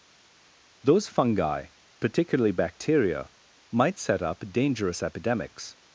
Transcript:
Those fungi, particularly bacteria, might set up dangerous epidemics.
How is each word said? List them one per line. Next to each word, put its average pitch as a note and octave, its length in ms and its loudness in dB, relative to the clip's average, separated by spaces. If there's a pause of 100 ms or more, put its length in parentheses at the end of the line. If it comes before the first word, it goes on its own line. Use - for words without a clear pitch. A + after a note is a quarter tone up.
(840)
Those E3+ 240 4
fungi, E2 600 0 (340)
particularly B2 520 2
bacteria, F2 760 0 (440)
might C3 260 0
set F#2 240 -2
up F2 300 -6
dangerous G#2+ 520 -2
epidemics. F#2 720 -6 (180)